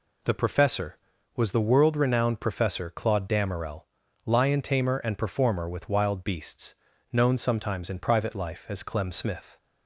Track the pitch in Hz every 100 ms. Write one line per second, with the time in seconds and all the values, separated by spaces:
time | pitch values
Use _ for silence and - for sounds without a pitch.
0 | _ _ - 110 113 - 143 - 82 -
1 | _ _ _ - 107 117 107 131 156 151
2 | 135 120 117 117 113 - 107 - 85 -
3 | 113 107 98 107 98 87 80 76 _ _
4 | _ _ - 117 135 143 - 135 127 131
5 | 113 101 101 - 127 92 85 87 - 101
6 | 104 98 101 85 - - - - _ _
7 | _ 117 123 127 - 113 107 95 90 92
8 | - 113 104 101 85 82 - 101 - 107
9 | 92 - 113 87 - - _ _